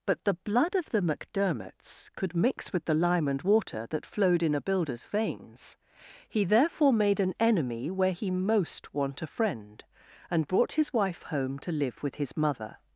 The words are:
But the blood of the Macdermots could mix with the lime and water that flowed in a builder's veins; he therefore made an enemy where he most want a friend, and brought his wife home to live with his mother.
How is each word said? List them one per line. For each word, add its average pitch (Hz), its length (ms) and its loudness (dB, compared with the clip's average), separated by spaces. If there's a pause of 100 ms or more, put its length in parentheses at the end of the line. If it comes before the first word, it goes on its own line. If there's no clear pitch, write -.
But - 200 -2
the 196 80 2
blood 233 420 0
of 359 140 -2
the 208 120 0
Macdermots 160 1120 -4
could 175 200 -6
mix 202 380 0
with 180 120 -2
the 160 80 0
lime 170 340 2
and 139 140 -2
water 180 480 0
that - 160 -4
flowed 180 360 2
in 151 140 2
a 139 60 -2
builder's 175 420 -2
veins; 120 720 -6 (520)
he 208 160 0
therefore 262 500 4
made 208 260 2
an 185 180 0
enemy 143 520 0
where 185 240 2
he 185 160 -4
most 190 640 -2
want 139 280 -2
a 156 60 -4
friend, 110 580 -4 (460)
and 160 180 2
brought 214 260 2
his - 200 0
wife 190 300 -2
home 139 360 -2
to - 120 -6
live 143 320 -2
with 143 120 -4
his - 220 -4
mother. 147 400 -2 (200)